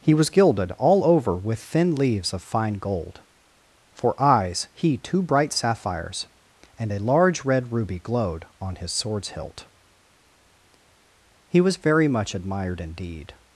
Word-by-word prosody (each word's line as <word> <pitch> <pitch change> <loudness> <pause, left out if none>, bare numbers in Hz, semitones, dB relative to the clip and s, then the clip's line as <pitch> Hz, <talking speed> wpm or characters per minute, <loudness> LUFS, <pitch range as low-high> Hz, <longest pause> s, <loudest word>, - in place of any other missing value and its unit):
He 155 - +5
was 155 -1 +3
gilded 100 - +4
all 180 - +4
over 165 - +4
with 110 +5 -5
thin 165 +7 +1
leaves 115 -11 0
of 95 - -7
fine 110 0 -2
gold, 100 -4 -7 0.7
for - - -2
eyes 90 -1 +3
he 160 -6 0
two 180 +9 -2
bright 150 -4 +1
sapphires, 115 -3 -3 0.5
and 110 -2 -5
a 100 - -4
large 145 - +3
red 130 -2 0
ruby 105 -6 -4
glowed 95 -6 -4
on 95 -2 -9
his 85 -1 -8
swords 105 +2 -3
hilt. - - -13 1.8
He 175 0 +5
was 185 0 +2
very 155 -3 +3
much 110 -7 -1
admired 95 -2 -6
indeed.' 85 -2 -12
115 Hz, 145 wpm, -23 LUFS, 95-155 Hz, 1.8 s, He